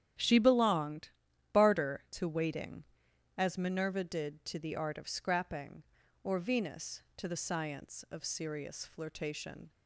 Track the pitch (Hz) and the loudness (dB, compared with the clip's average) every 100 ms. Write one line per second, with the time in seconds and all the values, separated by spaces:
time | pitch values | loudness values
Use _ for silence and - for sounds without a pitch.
0 | _ - - 240 233 240 226 170 147 151 | _ -6 6 8 8 8 6 4 0 -6
1 | - _ _ _ _ 208 214 190 143 139 | -12 _ _ _ _ 6 8 6 0 -4
2 | _ - 175 156 165 - - - - _ | _ -6 -4 0 -2 -4 -10 -14 -18 _
3 | _ _ _ - 185 185 180 185 190 190 | _ _ _ -2 -2 0 -2 0 0 -2
4 | 175 170 147 151 - 156 156 - 156 151 | -2 -2 -4 -6 -8 -6 -4 -2 -4 -4
5 | 151 - - 175 185 151 139 160 - _ | -8 -6 0 0 0 -8 -8 -16 -20 _
6 | _ _ 196 190 180 254 175 - - - | _ _ -2 -2 2 0 0 -6 -10 -12
7 | _ - 175 170 - 170 156 139 - - | _ -8 -4 -4 -2 -2 -2 -6 -12 -16
8 | - 165 - - 160 151 143 - - - | -12 -10 -8 -6 -6 -6 -8 -10 -12 -10
9 | 160 - 151 151 - 147 165 _ | -10 -6 -6 -6 -10 -12 -16 _